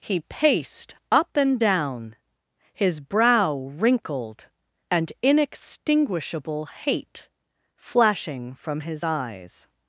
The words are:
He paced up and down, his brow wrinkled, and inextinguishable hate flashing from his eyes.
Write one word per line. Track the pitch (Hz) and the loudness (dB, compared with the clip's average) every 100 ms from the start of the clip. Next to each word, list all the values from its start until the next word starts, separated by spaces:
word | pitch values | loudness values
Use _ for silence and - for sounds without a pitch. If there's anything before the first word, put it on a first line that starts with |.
He | - 180 | -2 -4
paced | - - 302 202 135 - - - _ | -4 0 2 2 -2 -12 -12 -14 _
up | 262 359 294 | 2 2 0
and | 269 247 | 2 2
down, | 220 185 147 123 113 - _ _ _ _ _ | 2 2 0 -4 -10 -14 _ _ _ _ _
his | - 190 156 | 0 0 0
brow | 139 208 233 240 175 143 135 | -2 2 4 4 2 -2 -6
wrinkled, | 143 226 254 - 139 113 110 - _ _ _ _ | 0 2 2 -2 -6 -6 -10 -20 _ _ _ _
and | 170 160 - | 0 0 0
inextinguishable | 262 294 294 - - - - 302 277 175 - 160 160 151 151 | 4 4 2 -4 -14 -8 0 2 2 -2 -4 -6 -4 -6 -6
hate | - - 180 - - - _ _ _ _ _ | -6 -4 -4 -6 -20 -20 _ _ _ _ _
flashing | - 240 220 202 - 131 123 | -2 2 2 2 -6 -8 -10
from | 127 - 147 | -10 -6 -6
his | 151 156 | -6 -4
eyes. | 165 156 123 95 90 - - _ | -2 -2 -4 -8 -14 -18 -20 _